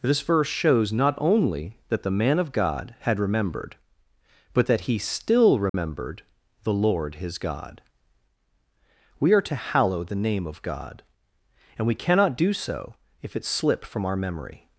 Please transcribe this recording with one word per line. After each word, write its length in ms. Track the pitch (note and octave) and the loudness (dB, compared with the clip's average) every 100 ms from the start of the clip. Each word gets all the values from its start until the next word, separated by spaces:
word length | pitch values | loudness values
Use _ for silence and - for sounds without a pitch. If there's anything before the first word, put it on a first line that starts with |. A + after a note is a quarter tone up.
This 200 | B2+ D3 | 0 0
verse 260 | - E3 D3 | 2 2 2
shows 440 | - E3 B2 G#2 | 0 4 4 2
not 240 | A2 C#3 C3+ | 2 0 2
only 600 | D3+ A3 C3+ D2+ E2+ - _ | 2 4 2 0 -6 -12 _
that 140 | A2 | -2
the 80 | G2+ | 0
man 280 | G2 A#2+ D#3+ | 2 2 2
of 120 | D#3+ | 0
God 440 | B2 F2 C#2+ - - | 0 0 0 -8 -6
had 180 | - G#2 | -2 0
remembered, 560 | G2+ A2 G2+ - - - _ _ _ _ _ _ _ | 0 0 -2 -4 -10 -16 _ _ _ _ _ _ _
but 120 | - A#2+ | 0 2
that 140 | A2+ | 0
he 160 | - A2 | 0 -4
still 640 | - - - A#3+ A3 B2 | -4 -8 2 4 6 4
remembered 640 | G2 F#2+ E2 D2 B1+ - _ _ _ _ | 2 0 -4 -6 -8 -10 _ _ _ _
the 100 | A2 | -2
Lord 420 | G2+ G#2+ F2 D2+ | 2 2 0 -4
his 220 | D#2 F2 - | -6 -8 -6
God. 440 | F2 C#2+ - - _ _ _ _ _ _ _ _ _ _ _ _ _ _ | -6 -6 -10 -16 _ _ _ _ _ _ _ _ _ _ _ _ _ _
"We 120 | D3+ | 4
are 80 | G#3 | 4
to 140 | - C3+ | 2 -6
hallow 480 | - C#3 G#2 F2+ | 0 2 2 2
the 120 | F2 G2 | -2 -2
name 300 | A2 G2+ E2+ | 0 0 -4
of 160 | D2+ | -8
God, 420 | F2 C#2 C2+ - _ _ _ _ _ _ _ - | -8 -8 -10 -16 _ _ _ _ _ _ _ -4
and 80 | A2+ | -2
we 80 | |
cannot 440 | A2+ - F#3 G3 B2 | -2 2 2 2 2
do 140 | F3+ | 0
so 420 | G3+ - B1+ - - _ _ | 0 -6 -8 -10 -18 _ _
if 140 | - - | -8 -8
it 80 | |
slip 400 | - - D#3 A#2 | -6 -2 0 0
from 220 | - A2 F#2+ | -4 -4 -2
our 100 | F#2+ | -2
memory. 520 | F#2+ E2 A1+ - _ | -2 -6 -10 -16 _